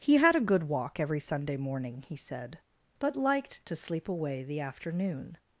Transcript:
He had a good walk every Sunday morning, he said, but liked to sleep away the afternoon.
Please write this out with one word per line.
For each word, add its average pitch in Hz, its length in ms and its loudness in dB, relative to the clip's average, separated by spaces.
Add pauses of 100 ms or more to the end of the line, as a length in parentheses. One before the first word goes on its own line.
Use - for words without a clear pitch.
He 294 160 8
had 330 180 8
a 311 60 4
good 190 260 4
walk 135 320 -2
every 151 200 0
Sunday 143 380 -4
morning, 135 520 -6
he 156 60 -8
said, 123 420 -10 (400)
but - 180 0
liked 269 520 0
to 170 80 -4
sleep - 340 -6
away 147 340 -2
the 147 160 -6
afternoon. 165 800 -4 (220)